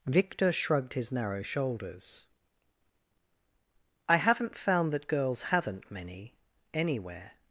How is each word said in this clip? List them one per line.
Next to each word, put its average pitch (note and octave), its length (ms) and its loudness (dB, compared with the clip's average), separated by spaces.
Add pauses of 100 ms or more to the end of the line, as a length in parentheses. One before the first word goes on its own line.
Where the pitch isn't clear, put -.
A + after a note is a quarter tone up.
Victor F3 460 2
shrugged C#3 420 0
his A#2+ 180 -4
narrow G#2 300 -2
shoulders. G#2 840 -4 (1800)
"I E3+ 80 8
haven't E3+ 400 2
found F3 340 2
that D3 160 -2
girls C3 360 0
haven't G#2 480 0
many, F#2 440 -10 (380)
anywhere. G2+ 600 -2 (160)